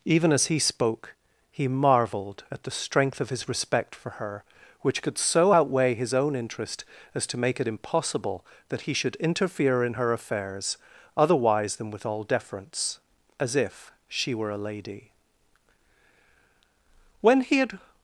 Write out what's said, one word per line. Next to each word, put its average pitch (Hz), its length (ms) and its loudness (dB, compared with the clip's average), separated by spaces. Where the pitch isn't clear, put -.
Even 165 260 4
as 143 160 4
he 160 120 0
spoke - 560 -2
he 139 140 -2
marvelled 120 840 2
at - 120 -12
the 131 80 -8
strength - 480 -2
of 139 100 -4
his 123 180 -6
respect - 480 -2
for - 160 -12
her, 104 320 -10
which - 200 -2
could - 160 -4
so 175 340 4
outweigh 131 460 4
his 117 180 -4
own 139 220 2
interest 113 500 -8
as 139 100 -2
to - 120 -4
make 123 220 2
it 123 80 0
impossible 110 760 -2
that 127 120 -6
he 151 120 -6
should - 220 -2
interfere 160 680 0
in 120 120 -2
her 120 200 0
affairs 101 640 -6
otherwise 117 600 4
than 107 160 -10
with 104 120 -12
all 107 200 -6
deference, - 760 -6
as 127 160 -4
if - 380 -2
she - 260 -4
were 110 160 -4
a 104 60 -6
lady. 104 480 -10
When 254 220 6
he 277 160 2
had 233 200 0